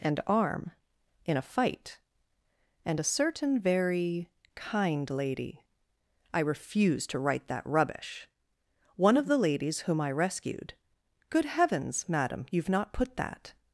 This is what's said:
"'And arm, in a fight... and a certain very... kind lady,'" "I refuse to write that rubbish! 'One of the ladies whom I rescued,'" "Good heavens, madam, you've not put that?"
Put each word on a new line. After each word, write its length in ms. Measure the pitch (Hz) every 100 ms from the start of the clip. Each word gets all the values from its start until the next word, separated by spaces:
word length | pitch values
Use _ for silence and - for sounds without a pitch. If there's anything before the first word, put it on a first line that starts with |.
"'And 180 | 156 147
arm, 460 | - 214 196 - 170 _ _ _ _ _
in 120 | - 143
a 40 |
fight... 580 | - - 254 - - - _ _ _ _ _ _ _ _
and 160 | 175 156
a 60 |
certain 540 | 156 - 311 320 285 262
very... 720 | 190 185 180 180 175 170 175 _ _
kind 520 | - - 208 190 147 139
lady,'" 540 | 135 139 127 123 - _ _ _ _ _ _ _
"I 60 | 170
refuse 680 | 151 151 - 208 202 127 -
to 120 | 135
write 280 | 139 131 -
that 180 | 127
rubbish! 600 | - 156 147 - - - - _ _ _ _ _ _ -
'One 220 | 190 262
of 100 | 277
the 100 | 285
ladies 440 | 175 143 139 156
whom 180 | - 156
I 120 | 143
rescued,'" 600 | 135 185 - - - - - _ _ _ _ _
"Good 160 | 320 294
heavens, 600 | 294 349 160 127 - -
madam, 380 | 160 127 - 131
you've 200 | 175 160
not 240 | 190 208
put 240 | - 254 -
that?" 360 | - - - _ _